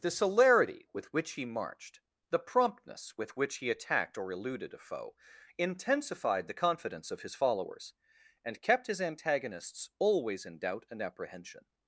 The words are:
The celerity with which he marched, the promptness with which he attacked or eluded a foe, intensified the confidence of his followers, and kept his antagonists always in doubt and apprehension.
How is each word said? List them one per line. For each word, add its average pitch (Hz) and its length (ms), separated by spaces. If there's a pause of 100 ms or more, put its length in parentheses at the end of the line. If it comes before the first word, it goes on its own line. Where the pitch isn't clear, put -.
The 170 80
celerity 208 840
with - 200
which 160 200
he 135 120
marched, - 540 (320)
the 170 80
promptness - 800
with 107 180
which 135 200
he 123 120
attacked 113 480
or 95 140
eluded 98 420
a - 60
foe, 58 360 (440)
intensified 180 880
the 85 100
confidence 160 560
of 95 120
his - 120
followers, 104 600 (500)
and 113 180
kept 247 240
his 185 140
antagonists 143 960
always 147 460
in 82 140
doubt 92 300
and 110 140
apprehension. 90 600 (240)